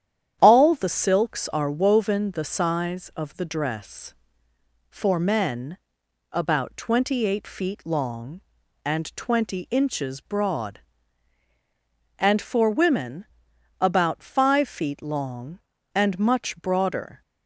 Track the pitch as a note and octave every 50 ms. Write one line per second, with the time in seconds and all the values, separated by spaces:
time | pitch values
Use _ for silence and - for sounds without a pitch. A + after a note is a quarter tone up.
0 | _ _ _ _ _ _ _ _ - G#3 A#3 B3+ C#4+ D#4+ E4 - - F3 - -
1 | - G3+ F#3+ G3 A3+ A3+ - - - - - D3+ D3 C#3+ D3 D3+ F#3 G3+ G#3 A3
2 | G3+ - G3+ G3+ G#3 G3+ F3+ E3 D3 - - - F3+ E3+ E3+ E3+ F3 F3 F3+ F#3
3 | - - _ - D#3 C#3+ - - F3+ D#3 - D#3+ D3+ C3 A2+ G#2 - - - -
4 | - - _ _ _ _ _ _ _ _ _ _ _ _ _ _ _ _ _ -
5 | - G3+ F#3 E3 E3+ G3 G#3+ A3 G3 D3 A#2+ A#2+ B2 C#3+ F3+ _ _ _ _ _
6 | _ _ _ _ _ _ - F3 E3 F3 D#3+ C#3 B2+ - - - - - A3+ B3
7 | B3+ - C#4 B3 A3+ G3 G3 G#3+ - - - - F#3+ F#3 G3+ - _ E3+ D#3+ D3+
8 | C3+ B2 A#2 A#2 A#2 B2+ D#3+ F#3+ _ _ _ _ _ _ _ _ _ D3 D#3 D#3+
9 | D#3+ - _ - - - A#3+ A#3 A3 - G3+ F#3 F3+ _ A#3 C4 C#4 C4+ - -
10 | C#3+ C3 C3+ C#3 _ _ G3+ G3+ G#3 G3 E3 B2 A2 G2+ G2+ - _ _ _ _
11 | _ _ _ _ _ _ _ _ _ _ _ _ _ _ _ _ _ _ _ _
12 | _ _ _ - F#3+ G3 G#3 G#3 - - - A#3 A3+ A3 G#3 B3 E4 F4 C#4 F3+
13 | B2+ A#2+ B2+ E3 G#3+ _ _ _ _ _ _ _ _ _ _ _ F3+ F#3+ F3 F#3+
14 | F3 E3 - _ - - - C4+ C4 C4+ C#4 C#4+ C#4+ - - - - C#3+ C#3+ -
15 | D3+ D3 D3+ C#3+ C#3 C3 B2 B2 A#2+ C#3 E3+ - _ _ _ _ _ _ _ G3
16 | G#3 G3+ F#3 F3 G#3 A3+ B3+ B3 - - - - - F#3 F#3 F#3 F#3+ F#3 - A#2
17 | - - - - _ _ _ _ _